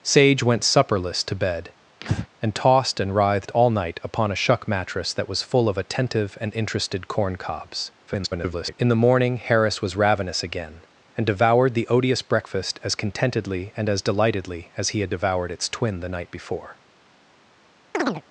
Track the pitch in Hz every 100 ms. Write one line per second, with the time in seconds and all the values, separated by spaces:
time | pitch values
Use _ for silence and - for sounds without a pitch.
0 | - 151 139 139 120 117 - 143 - 101
1 | 90 - - 95 95 85 85 _ _ _
2 | - - - _ 110 - 131 131 123 -
3 | 98 98 101 101 - 117 120 107 85 -
4 | - - 107 95 - 120 - 98 90 95
5 | 87 - 98 95 - 127 113 95 92 -
6 | 127 113 101 - 110 113 107 107 - 95
7 | - - 98 90 - 78 - - - _
8 | - 104 90 90 87 85 - - 123 113
9 | 120 127 123 123 - 113 107 - 98 95
10 | 104 104 92 - 90 90 80 80 - _
11 | _ - 110 101 117 120 131 117 107 120
12 | 127 120 - 110 - 98 92 - 101 -
13 | 107 - 127 117 104 92 98 - 107 98
14 | - 101 113 104 92 87 - - 101 110
15 | 95 92 98 92 87 85 - - 117 92
16 | 90 90 87 90 - 87 - - _ _
17 | _ _ _ _ _ _ _ _ _ -
18 | 285 156 _